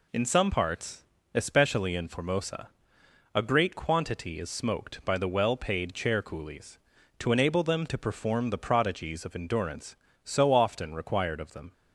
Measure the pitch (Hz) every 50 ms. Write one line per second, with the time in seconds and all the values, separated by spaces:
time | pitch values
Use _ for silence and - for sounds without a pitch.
0 | _ _ - 117 120 - - 180 190 196 - - 92 80 82 - - - - -
1 | _ _ _ _ _ _ - 117 - - - 143 143 - - 113 95 90 87 87
2 | 85 82 - - 85 87 92 98 - - - - - - _ _ _ _ _ _
3 | _ _ _ _ _ _ _ 107 113 113 131 151 170 185 - - - - 160 165
4 | 151 - 117 - - 92 82 - 110 - - - - 117 101 80 - - - -
5 | - - 95 92 95 92 90 98 101 113 127 131 - - 101 90 90 87 - -
6 | - 117 113 104 - - - 78 76 76 76 - - - - _ _ _ _ _
7 | _ _ _ _ - 123 117 123 135 151 156 175 165 160 165 160 165 - - -
8 | - 110 101 - - 110 110 117 123 120 104 - - - 120 117 113 101 90 -
9 | 82 80 80 85 - 92 - - 87 85 117 113 98 80 71 - - - - _
10 | _ _ _ _ _ - - - 139 143 131 123 117 107 - - 90 78 78 80
11 | - - 113 98 92 85 80 76 78 - - 73 73 87 _ _ _ _